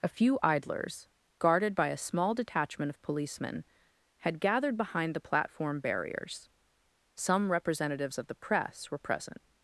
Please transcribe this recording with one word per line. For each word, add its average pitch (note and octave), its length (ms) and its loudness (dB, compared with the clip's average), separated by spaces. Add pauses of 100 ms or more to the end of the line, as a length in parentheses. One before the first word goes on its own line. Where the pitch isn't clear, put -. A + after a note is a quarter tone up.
A F3 40 0
few B3+ 340 2
idlers, - 680 2 (300)
guarded F#3+ 360 4
by D3 140 2
a D3 80 -4
small F#3 360 0
detachment D#3 540 -2
of - 140 -8
policemen, - 640 -6 (540)
had E3 200 -2
gathered A#3+ 380 2
behind E3 360 -2
the D#3+ 120 -8
platform D3 560 0
barriers; - 680 -6 (680)
some F#3+ 360 0
representatives D3 640 -2
of - 100 -8
the - 80 -10
press - 540 -4
were D3 80 -6
present. - 440 -6 (220)